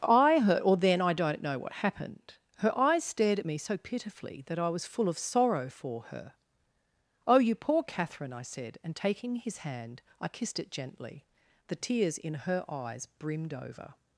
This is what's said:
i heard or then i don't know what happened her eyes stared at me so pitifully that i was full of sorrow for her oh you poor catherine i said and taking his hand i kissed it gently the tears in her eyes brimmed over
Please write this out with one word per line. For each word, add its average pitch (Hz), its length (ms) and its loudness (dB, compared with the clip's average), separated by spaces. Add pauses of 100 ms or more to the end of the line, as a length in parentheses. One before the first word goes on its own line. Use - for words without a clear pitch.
i 285 380 6
heard 202 240 4
or 190 140 6
then 180 240 4
i 175 120 4
don't 156 280 0
know 139 180 -2
what - 140 -8
happened - 640 -4 (220)
her 214 200 2
eyes 311 260 2
stared 208 360 2
at 190 80 -4
me 151 120 -2
so 196 200 -4
pitifully - 720 -8
that 170 120 -4
i 170 100 0
was 170 160 -4
full 214 240 0
of 160 100 -2
sorrow 208 500 2
for 117 340 -8
her - 300 -12 (960)
oh 254 120 8
you 233 160 4
poor 311 280 0
catherine 147 500 -6
i 120 100 -10
said 120 400 -12
and 165 120 -6
taking 240 420 -2
his 233 220 -6
hand 123 420 -10 (200)
i - 80 -4
kissed - 300 -6
it - 120 -8
gently - 540 -10 (420)
the 175 80 -4
tears 208 420 0
in 156 180 -6
her 180 340 -4
eyes 123 380 -8
brimmed 156 460 -6
over 123 420 -12 (220)